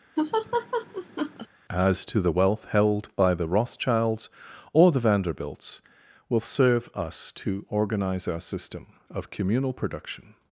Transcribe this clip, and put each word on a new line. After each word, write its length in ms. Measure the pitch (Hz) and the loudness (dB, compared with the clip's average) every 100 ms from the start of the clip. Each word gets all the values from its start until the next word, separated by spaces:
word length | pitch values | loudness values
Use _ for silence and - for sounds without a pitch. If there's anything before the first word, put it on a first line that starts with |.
| _ - 311 440 440 480 - 480 453 403 - - 302 - - _ _ | _ -4 0 -2 0 -4 -2 -6 -6 -14 -12 -8 -8 -8 -18 _ _
As 360 | 87 95 92 - | 2 2 2 -2
to 160 | 107 | 0
the 100 | 87 | 2
wealth 340 | 82 95 104 - | 4 2 2 0
held 480 | 107 104 104 - | 2 2 0 -4
by 200 | - 92 | 2 2
the 140 | 87 82 | 2 0
Rothschilds 800 | 95 120 - - 113 113 110 - - - - - | 0 0 -4 -2 0 0 -2 -8 -16 -20 -20 0
or 180 | 151 175 | 6 6
the 100 | 139 | 6
Vanderbilts, 840 | 113 101 87 73 73 - - - _ _ _ - _ | 4 2 2 -4 -6 -8 -12 -12 _ _ _ -20 _
will 100 | 117 | -2
serve 500 | - - 127 120 - | 0 2 4 2 -2
us 380 | - 82 - - | -6 -6 -6 -12
to 340 | - - 98 - | -6 -4 -4 -2
organize 600 | 104 104 107 95 92 - | -2 0 0 -2 -2 -4
our 120 | 85 | -6
system 560 | - 92 - 82 - _ _ | -6 -8 -8 -12 -14 _ _
of 200 | 101 - | -10 -8
communal 440 | - 95 120 135 | -4 0 0 -2
production. 600 | 127 92 78 - - - _ _ | -4 -6 -6 -12 -16 -18 _ _